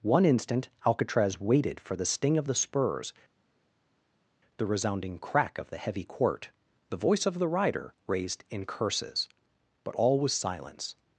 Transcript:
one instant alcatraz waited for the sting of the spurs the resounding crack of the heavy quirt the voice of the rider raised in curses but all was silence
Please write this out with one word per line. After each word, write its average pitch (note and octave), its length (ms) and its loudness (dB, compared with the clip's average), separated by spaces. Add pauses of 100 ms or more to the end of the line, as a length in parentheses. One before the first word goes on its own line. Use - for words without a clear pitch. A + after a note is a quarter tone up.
one C#3 240 4
instant C3 440 2 (140)
alcatraz G#2+ 560 2
waited G#2+ 400 2
for - 160 -6
the F2+ 120 -2
sting D3 280 2
of C#3+ 140 0
the C3 80 -2
spurs G#2+ 580 -2 (1400)
the A2 100 0
resounding G2 520 -2
crack - 400 0
of D2 120 -10
the E2 80 -10
heavy G2+ 240 -4
quirt - 480 -2 (400)
the F#2 60 -4
voice E3 280 2
of F3 140 -2
the F3 100 0
rider D#3+ 460 -2 (140)
raised F#2 420 -4
in G2 160 -6
curses - 640 -4 (560)
but - 100 -6
all C3 240 4
was C#3+ 140 0
silence D2 640 -8 (220)